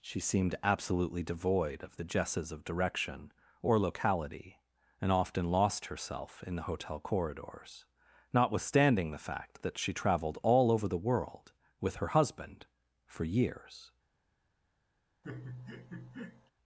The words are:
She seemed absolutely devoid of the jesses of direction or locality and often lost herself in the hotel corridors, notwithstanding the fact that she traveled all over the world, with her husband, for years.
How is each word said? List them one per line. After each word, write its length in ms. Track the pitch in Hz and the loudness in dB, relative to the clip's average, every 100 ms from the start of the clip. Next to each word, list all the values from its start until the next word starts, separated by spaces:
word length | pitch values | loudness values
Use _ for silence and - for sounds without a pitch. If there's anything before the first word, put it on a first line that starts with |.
She 180 | - 95 | -6 -4
seemed 360 | - 98 92 - | 2 4 2 2
absolutely 580 | 101 98 - 90 87 87 | 0 0 0 0 0 -2
devoid 640 | 85 85 92 95 78 69 | -4 -2 2 2 0 -4
of 160 | - - | -12 -10
the 80 | |
jesses 480 | 85 101 90 92 78 | -2 0 0 -2 -6
of 100 | 78 | -8
direction 720 | - 87 90 - - 69 73 _ _ _ | -6 0 0 0 -6 -8 -16 _ _ _
or 200 | - 110 | 2 4
locality 800 | 92 - 107 90 73 - - - _ _ _ _ | 2 2 2 2 -2 -8 -14 -20 _ _ _ _
and 100 | 95 | 2
often 400 | 92 90 - 87 | 2 2 0 2
lost 360 | 90 104 - - | 4 4 0 -8
herself 560 | 76 - 69 69 - | -10 -8 -8 -8 -12
in 100 | - | -8
the 80 | 87 | -6
hotel 380 | 78 80 - 76 | -4 -6 -6 -8
corridors, 840 | - 101 82 71 - - - - _ _ _ _ _ | -2 0 0 -4 -12 -14 -18 -20 _ _ _ _ _
notwithstanding 800 | 123 120 104 - 139 143 110 80 | 4 4 2 2 6 6 6 2
the 80 | 73 | -6
fact 420 | - 67 - - | -6 -8 -10 -6
that 140 | 92 - | -6 -4
she 160 | - | -4
traveled 460 | 92 104 85 80 76 | 0 2 2 0 0
all 300 | 107 123 123 | 4 6 6
over 160 | 113 101 | 4 2
the 80 | 90 | -2
world, 560 | 107 120 73 - - _ _ _ | 0 0 -2 -10 -20 _ _ _
with 160 | 95 - | -4 -2
her 120 | 85 | 0
husband, 560 | 156 147 - 80 - - _ _ _ _ | 2 2 -2 -14 -16 -20 _ _ _ _
for 180 | - | -6
years. 680 | 80 107 98 - - - - _ _ _ _ _ _ _ _ _ _ _ _ _ 151 123 127 - - - - 175 - - - - _ _ | 0 2 2 -2 -16 -20 -20 _ _ _ _ _ _ _ _ _ _ _ _ _ -14 -12 -12 -12 -14 -16 -14 -16 -14 -12 -14 -14 _ _